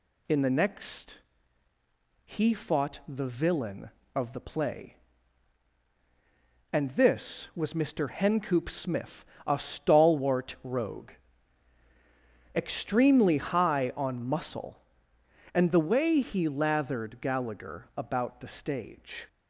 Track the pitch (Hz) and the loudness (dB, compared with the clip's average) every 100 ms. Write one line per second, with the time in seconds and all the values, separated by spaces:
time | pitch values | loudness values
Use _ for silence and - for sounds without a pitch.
0 | _ _ - 151 135 131 202 - - - | _ _ 0 2 4 2 0 -2 -10 -10
1 | - - _ _ _ _ _ _ _ _ | -14 -20 _ _ _ _ _ _ _ _
2 | _ _ _ - 226 208 - 151 143 - | _ _ _ 0 0 0 0 0 0 -6
3 | - 131 131 120 160 170 110 98 113 _ | -12 -6 -6 -2 0 0 -4 -8 -14 _
4 | _ 139 120 123 - 156 139 104 - _ | _ -6 -4 -8 -8 -4 -4 -4 -14 _
5 | _ _ _ _ _ _ _ _ _ _ | _ _ _ _ _ _ _ _ _ _
6 | _ _ _ _ _ _ _ 160 139 143 | _ _ _ _ _ _ _ -2 0 4
7 | 254 107 - - - - 156 165 147 - | 4 4 -6 -12 -12 -6 -4 -2 -4 -4
8 | 139 - 196 220 - 170 - - - 156 | -6 0 0 0 2 0 0 -8 -4 -4
9 | - - - - - 143 - - - 151 | -6 -18 -20 -12 -4 -4 -4 -4 6 8
10 | 160 151 139 127 - - 127 127 101 107 | 8 4 0 -2 -4 -12 -6 -4 -4 -8
11 | - - _ _ _ _ _ _ _ _ | -14 -20 _ _ _ _ _ _ _ _
12 | _ _ _ _ _ - - - - 208 | _ _ _ _ _ -4 -4 -10 -2 4
13 | 269 269 196 147 - 175 180 143 127 - | 6 6 6 4 0 2 2 2 -2 -2
14 | 135 123 120 156 - - - - _ _ | -4 -4 -2 -4 -4 -10 -12 -16 _ _
15 | _ _ _ _ - 175 180 170 156 240 | _ _ _ _ -4 0 4 4 4 2
16 | 330 320 - 196 156 135 151 151 131 127 | 4 2 2 0 0 0 0 0 0 -4
17 | 110 120 135 131 123 101 98 85 - - | -6 -6 -4 -2 -4 -8 -12 -14 -10 -10
18 | 131 127 123 - 113 - - 135 104 113 | -4 -2 -4 -8 -14 -8 -6 -6 -8 -16
19 | - - - _ | -14 -14 -14 _